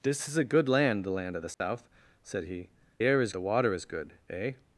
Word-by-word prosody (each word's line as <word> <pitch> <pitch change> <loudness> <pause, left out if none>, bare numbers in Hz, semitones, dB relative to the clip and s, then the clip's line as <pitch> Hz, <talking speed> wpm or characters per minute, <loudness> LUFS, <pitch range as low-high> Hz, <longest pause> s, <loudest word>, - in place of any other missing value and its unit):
"This 140 +2 0
is 150 - -6
a 160 - +4
good 150 +3 +4
land, 130 -6 +4
the 95 - -4
land 90 -1 -4
of - - -6
the 85 - -7
South!" - - -5 0.4
said - - -6
he. 90 -1 -10 0.3
"Air 135 0 +6
is; 105 -6 0
the 95 - -6
water 105 +4 +2
is 90 - -5
good. - - -9
Eh?" 130 +1 -5
120 Hz, 240 wpm, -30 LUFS, 95-135 Hz, 0.4 s, Air